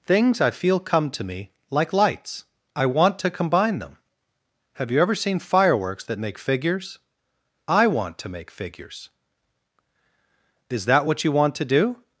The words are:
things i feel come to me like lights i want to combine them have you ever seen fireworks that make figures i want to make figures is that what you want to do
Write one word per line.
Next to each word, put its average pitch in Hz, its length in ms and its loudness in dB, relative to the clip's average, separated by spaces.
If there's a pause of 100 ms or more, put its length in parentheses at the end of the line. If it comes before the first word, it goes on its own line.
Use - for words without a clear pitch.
things 226 360 4
i 127 100 4
feel 180 280 0
come 156 320 0
to - 120 -8
me 92 280 -8 (180)
like 156 240 -2
lights - 520 -2 (300)
i 135 100 0
want 160 340 2
to 180 100 -2
combine 175 500 0
them 73 180 -12 (760)
have 120 180 -6
you 135 100 2
ever 190 140 2
seen 190 240 -4
fireworks 123 680 2
that 104 140 -6
make 107 180 -6
figures 165 640 -4 (680)
i 202 200 4
want 104 320 -2
to - 100 -10
make 87 220 -10
figures - 580 -12 (1600)
is 110 160 -4
that 139 200 4
what 156 180 -2
you 160 80 2
want 147 240 2
to 160 100 -4
do 165 380 0 (160)